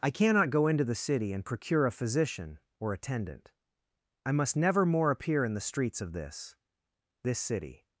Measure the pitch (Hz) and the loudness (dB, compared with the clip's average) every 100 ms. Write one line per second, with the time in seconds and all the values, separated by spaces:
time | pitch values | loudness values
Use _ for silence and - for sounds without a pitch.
0 | 135 - 220 214 160 147 156 151 123 113 | -2 2 4 4 4 4 4 2 2 -2
1 | - 135 104 98 - 120 - 160 131 - | 0 0 0 -4 -4 -8 0 2 2 0
2 | 120 131 156 - 80 76 _ _ 107 98 | -2 0 -2 -4 -12 -14 _ _ -4 -4
3 | - 127 87 69 - _ _ _ _ _ | -4 -4 -6 -10 -20 _ _ _ _ _
4 | _ _ 131 147 143 151 175 190 180 165 | _ _ -2 0 2 2 2 4 2 4
5 | 156 135 - 151 120 104 - - 123 - | 2 0 0 0 0 -2 -4 -2 -2 -4
6 | 90 85 71 - - _ _ _ _ _ | -6 -6 -8 -12 -16 _ _ _ _ _
7 | _ _ 123 120 - 107 73 60 _ _ | _ _ -4 -4 -2 -4 -6 -14 _ _